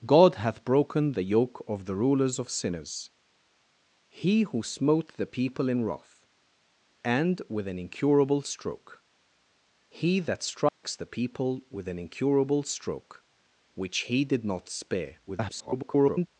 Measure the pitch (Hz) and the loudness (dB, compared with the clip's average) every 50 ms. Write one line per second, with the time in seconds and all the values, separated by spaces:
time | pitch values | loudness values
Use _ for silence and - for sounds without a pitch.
0 | 120 117 139 160 185 180 - - 104 117 110 - _ 127 127 143 143 - - 156 | 4 8 8 10 10 8 6 2 -2 -2 -4 -4 _ 2 4 4 2 2 0 0
1 | 151 147 127 98 92 95 104 113 123 123 - - - - 107 101 95 98 95 95 | 0 0 0 -2 0 4 4 4 4 2 -2 -14 -8 -6 -6 -6 -4 -6 -2 0
2 | 117 135 139 135 135 131 123 - 123 - - - - 101 87 82 73 - - - | 2 2 4 2 2 0 0 -4 -8 -6 -8 -6 -4 -4 -4 -4 -8 -12 -12 -12
3 | - - _ _ _ _ _ _ _ _ _ _ _ _ _ _ _ _ _ _ | -14 -16 _ _ _ _ _ _ _ _ _ _ _ _ _ _ _ _ _ _
4 | _ _ _ - - 175 208 220 214 - - 117 107 - - - 135 147 156 160 | _ _ _ -2 0 2 2 2 2 0 -2 -6 -4 -6 -4 -2 2 2 2 2
5 | 156 - - - 101 - - 123 127 131 131 - 139 127 123 123 117 101 78 - | 0 -6 -6 -6 -6 -6 -2 -4 -4 -2 -2 -2 -2 0 0 0 -2 -2 -4 -6
6 | - - _ _ _ _ _ _ _ _ _ _ _ _ _ _ _ _ _ _ | -10 -20 _ _ _ _ _ _ _ _ _ _ _ _ _ _ _ _ _ _
7 | - 120 120 131 160 180 185 180 - - 110 107 98 98 92 92 90 92 - - | -2 -2 0 2 2 0 0 -2 -4 -6 -6 -6 -4 -4 -6 -8 -8 -10 -6 -2
8 | 135 143 147 143 139 135 143 143 139 - - - - 92 - - _ - - _ | 2 4 4 4 4 4 0 -2 -2 -6 -12 -8 -8 -8 -8 -8 _ -20 -20 _
9 | _ _ _ _ _ _ _ _ _ _ _ _ _ _ _ _ _ _ - - | _ _ _ _ _ _ _ _ _ _ _ _ _ _ _ _ _ _ -8 -2
10 | 156 170 185 196 170 - 104 - - - - - - 147 _ _ - - - - | 0 2 2 2 0 -2 -4 -4 -6 -10 -4 0 0 -2 _ _ -12 -12 -10 -10
11 | 85 - - 117 120 123 - - 131 131 131 131 - _ - 98 92 95 90 87 | -12 -8 -4 -4 -4 -4 -4 -4 -4 -2 -4 -4 -8 _ -12 -10 -8 -8 -8 -8
12 | 87 80 - - 131 139 143 139 135 135 147 147 135 - - - - - 76 67 | -8 -10 -6 -2 0 2 4 2 2 2 0 -2 -2 -4 -10 -6 -6 -6 -8 -8
13 | _ _ - - _ _ _ _ _ _ _ _ _ _ _ 85 95 90 - - | _ _ -20 -20 _ _ _ _ _ _ _ _ _ _ _ -8 -8 -4 -4 -6
14 | - - 120 131 143 135 139 120 107 104 95 90 - - - - - _ - 92 | -4 0 0 0 2 2 0 0 0 -2 -4 -4 -6 -10 -12 -12 -6 _ -4 -4
15 | 78 69 - _ _ - 95 - 113 98 - - - - 127 127 - - - 143 | -4 -6 -12 _ _ -10 -6 -6 -6 -6 -8 -12 -6 -6 -4 -4 -4 0 2 4
16 | 139 139 - 175 175 _ _ | 4 4 4 0 -2 _ _